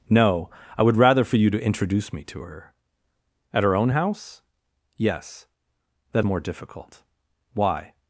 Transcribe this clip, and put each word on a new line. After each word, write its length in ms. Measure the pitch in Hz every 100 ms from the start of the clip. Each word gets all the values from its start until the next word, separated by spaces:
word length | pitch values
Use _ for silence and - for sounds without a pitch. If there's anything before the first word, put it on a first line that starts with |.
| _
"No, 400 | 113 110 87 82 - - -
I 60 |
would 140 | 113 110
rather 260 | 127 131
for 140 | 120 117
you 120 | 107
to 160 | 104
introduce 460 | 110 104 92 101 -
me 120 | 76
to 180 | - -
her." 320 | 87 80 - _ _ _ _ _ _ _ _
"At 100 | 117
her 120 | 101
own 140 | 95 120
house?" 540 | 139 185 208 - - _ _ _ _ _ -
"Yes. 500 | 110 78 - - _ _ _ _ _ _ _
"That 120 | 117
more 160 | 104 92
difficult." 640 | 85 82 - - - - _ _ _ _ _
"Why?" 400 | - 101 80 - _